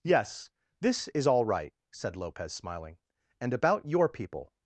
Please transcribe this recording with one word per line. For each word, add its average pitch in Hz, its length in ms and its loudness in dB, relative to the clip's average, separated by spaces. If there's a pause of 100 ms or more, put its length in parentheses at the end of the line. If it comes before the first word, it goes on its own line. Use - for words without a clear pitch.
"Yes, 156 460 2 (300)
this 240 300 0
is 143 180 2
all 123 180 6
right," 85 280 0 (200)
said 92 220 -6
Lopez, 87 380 -8
smiling. 85 440 -10 (420)
"And 123 140 -2
about 156 340 2
your 160 220 4
people." 82 420 -10 (140)